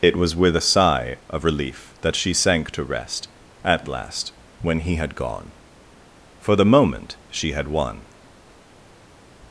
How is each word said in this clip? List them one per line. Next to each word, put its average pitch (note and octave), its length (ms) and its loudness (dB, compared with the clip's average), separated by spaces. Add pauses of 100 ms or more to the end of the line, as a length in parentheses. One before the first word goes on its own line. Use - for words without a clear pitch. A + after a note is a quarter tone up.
It E2+ 160 4
was F2 180 0
with F2 200 4
a E2 120 0
sigh C#2 500 2 (120)
of D2+ 160 -6
relief D2 580 -4
that E2 140 -2
she - 180 -2
sank E2+ 380 0
to D2 140 -6
rest B1 420 -8 (380)
at E2+ 240 0
last B1 420 -10 (300)
when E2 180 0
he F2 140 -2
had D#2 220 -4
gone. A1 380 -8 (880)
For G#2 160 2
the G2 80 6
moment G2+ 500 4 (140)
she D#2 240 -6
had C#2+ 160 -4
won. C#2+ 360 -4 (1400)